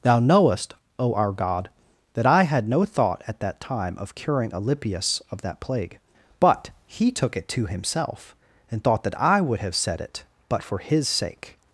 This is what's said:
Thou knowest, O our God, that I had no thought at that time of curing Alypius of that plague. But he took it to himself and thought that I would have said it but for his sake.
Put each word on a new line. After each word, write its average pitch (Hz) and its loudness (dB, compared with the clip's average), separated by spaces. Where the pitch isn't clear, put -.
Thou 120 4
knowest, 135 4
O 123 0
our 101 0
God, 92 -4
that 117 -2
I 170 8
had 139 0
no 156 2
thought 107 0
at - -10
that 101 -6
time 98 -6
of - -10
curing 131 -2
Alypius 104 -4
of 98 -10
that - -8
plague. 113 -6
But - 4
he 240 0
took 127 -2
it - -8
to 117 -2
himself - -6
and 107 -6
thought 113 4
that - -4
I 185 4
would 120 0
have 95 -6
said 82 -2
it - -12
but - -2
for - -6
his 151 0
sake. - -6